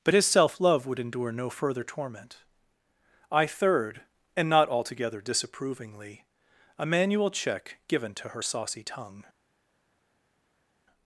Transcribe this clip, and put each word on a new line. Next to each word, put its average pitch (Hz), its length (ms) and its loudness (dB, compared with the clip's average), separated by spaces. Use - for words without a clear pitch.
But 165 100 4
his 196 140 6
self - 340 6
love 160 260 4
would 131 140 -4
endure 120 320 -4
no 123 180 -4
further 135 340 -2
torment: 120 540 -12
I 156 160 4
third, 147 540 0
and 165 140 0
not 156 220 6
altogether 117 500 -2
disapprovingly, 110 1040 -6
a 151 80 -2
manual 196 440 2
check - 560 -6
given 110 280 -2
to - 160 -12
her 113 120 -8
saucy 110 440 -6
tongue. 104 420 -14